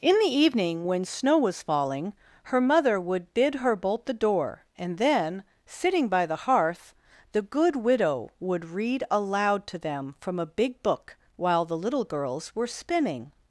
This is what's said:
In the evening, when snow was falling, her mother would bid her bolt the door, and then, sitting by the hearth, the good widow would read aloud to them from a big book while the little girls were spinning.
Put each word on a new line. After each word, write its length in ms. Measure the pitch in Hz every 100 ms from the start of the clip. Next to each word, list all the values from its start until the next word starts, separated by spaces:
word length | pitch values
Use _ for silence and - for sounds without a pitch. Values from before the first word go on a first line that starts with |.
In 160 | 311 415
the 180 | 403
evening, 500 | 262 311 233 175 165
when 200 | 175 180
snow 320 | 185 - 262 311
was 240 | 226 -
falling, 520 | - 147 139 135 180 - _ _
her 140 | - 254
mother 400 | 254 320 277 196
would 360 | 175 185 175
bid 180 | 233 277
her 200 | 277 247
bolt 320 | 208 190 226 -
the 80 |
door, 500 | 233 214 190 123 - _
and 220 | - 180 175
then, 460 | 262 262 160 185 - _ _
sitting 400 | - 359 370 240
by 180 | 185
the 240 | 170 156 -
hearth, 460 | 254 160 175 - _ _ - _
the 100 | 214
good 320 | 202 285 339
widow 560 | 294 220 254 175 131 - _
would 320 | 185 180 165
read 320 | 180 226 262 -
aloud 560 | 208 202 202 208 202 -
to 100 | 175
them 380 | 160 143 135 -
from 200 | - 180
a 160 | 165
big 260 | - 254 247
book 360 | 214 156 - - _
while 300 | - 175 170
the 120 | 165 165
little 280 | 196 285
girls 500 | 214 151 139 139 -
were 120 | 214 240
spinning. 640 | - - 339 262 127 131 _ _